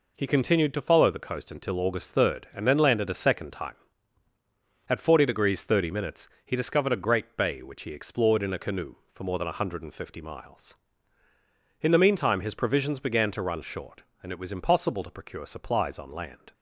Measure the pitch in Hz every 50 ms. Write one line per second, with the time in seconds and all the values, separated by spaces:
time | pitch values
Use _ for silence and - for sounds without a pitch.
0 | _ _ _ - 143 - - 139 127 - 170 165 156 143 - 139 - - 165 165
1 | 139 101 82 85 - - 82 78 - - 87 - - - 95 90 90 95 90 90
2 | - - - 135 123 95 73 - - - - 104 104 120 139 151 151 139 120 104
3 | 104 92 92 - - 139 123 - - 71 - - 78 65 - _ _ _ _ _
4 | _ _ _ _ _ _ _ _ _ _ _ _ _ _ _ _ _ - 127 -
5 | - - 165 156 143 131 113 104 104 98 98 - - - 113 101 87 82 87 104
6 | 98 80 - - - - _ _ _ - 131 123 127 - - 151 135 135 127 101
7 | 82 107 117 113 - _ _ - 101 87 73 64 64 67 69 - - 85 76 73
8 | - - - 120 113 110 110 107 101 98 95 87 - 104 98 95 82 67 55 _
9 | _ _ _ - 98 95 90 87 87 82 80 - 101 95 85 82 80 78 - -
10 | - - - 82 76 78 76 64 - 69 71 - - - - _ _ _ _ _
11 | _ _ _ _ _ _ _ _ _ _ _ _ _ _ _ _ - 160 165 170
12 | 180 202 208 - 147 123 101 92 87 107 104 - - 110 123 143 131 143 147 127
13 | - 127 107 113 110 104 98 107 92 90 85 80 76 - - 85 69 - - -
14 | _ _ _ _ - 92 92 85 92 87 98 92 - - 180 - - - 117 101
15 | 85 - _ - - - - 80 71 - - - - - 120 110 92 71 71 -
16 | 71 67 71 85 85 71 64 _ _ - _ _